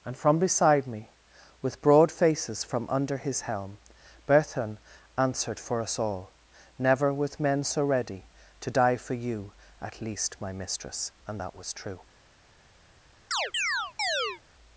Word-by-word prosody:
And 125 +2 -9
from 150 +1 +4
beside 155 -6 +5
me, 110 -2 -11 0.5
with 130 -2 -5
broad 150 +3 +8
faces 160 - +1
from 120 -2 -4
under 135 +1 -1
his 135 -1 -3
helm, 100 0 -7 0.5
Berthun 130 -7 +2 0.4
answered 130 -4 0
for 120 -1 -3
us 115 +2 -3
all, 100 -4 -4 0.5
"Never 130 +2 +4
with 145 +1 -3
men 140 -1 +1
so 145 +2 0
ready 120 -9 -1 0.3
to - - -6
die 125 -1 +4
for 125 +3 -7
you, 115 -5 -6 0.3
at - - -11
least, 110 -3 -3
my 95 -2 -7
mistress." 95 -2 -5
And 105 -2 -8
that 90 0 -9
was - - -7
true. - - -11
125 Hz, 135 wpm, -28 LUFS, 110-140 Hz, 0.5 s, broad